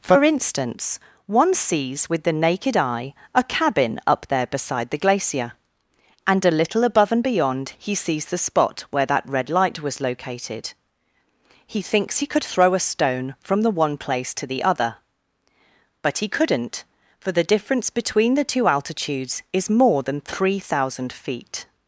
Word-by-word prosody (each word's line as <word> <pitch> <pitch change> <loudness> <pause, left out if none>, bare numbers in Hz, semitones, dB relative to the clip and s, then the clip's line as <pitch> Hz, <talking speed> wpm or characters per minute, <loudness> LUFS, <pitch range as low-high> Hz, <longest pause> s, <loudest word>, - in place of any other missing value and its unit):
For 185 +10 +6
instance, 300 -3 +1 0.3
one 255 - +5
sees 145 - 0
with 165 -1 -2
the 170 - +2
naked 175 +11 +1
eye 130 -6 0 0.2
a 255 - +6
cabin 310 +4 +1
up - - +3
there 130 -3 0
beside 125 -3 -3
the 150 - -3
glacier, 150 - +1 0.7
and 190 0 +3
a 180 - +6
little 165 +8 +1
above 215 -3 +4
and 235 +1 +2
beyond 135 - -1
he 205 - -5
sees 160 -5 -2
the 180 - -4
spot - - +1
where 140 -1 +1
that 140 -2 0
red 130 -1 -2
light 180 0 +1
was 140 -2 -5
located; 125 -3 -6 0.9
he 210 -3 -5
thinks 210 +7 0
he 285 - -2
could 300 +1 0
throw 185 0 +4
a 185 - +1
stone 130 +1 -1
from 195 +3 0
the 230 - +3
one 155 -6 0
place 125 -2 -3
to 145 - -5
the 130 0 -4
other. 120 - +1 1.0
But - - 0
he 210 - -2
couldn't, 165 - -1 0.3
for 190 - -4
the 170 -1 +3
difference 215 +6 +1
between 235 +1 +2
the 290 0 +2
two 250 -2 +2
altitudes 140 -2 -2
is 190 +1 0
more 230 - +5
than 135 +2 -5
three 190 +6 -1
thousand 130 -6 -2
feet. 125 -1 -8
170 Hz, 165 wpm, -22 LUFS, 135-210 Hz, 1.0 s, For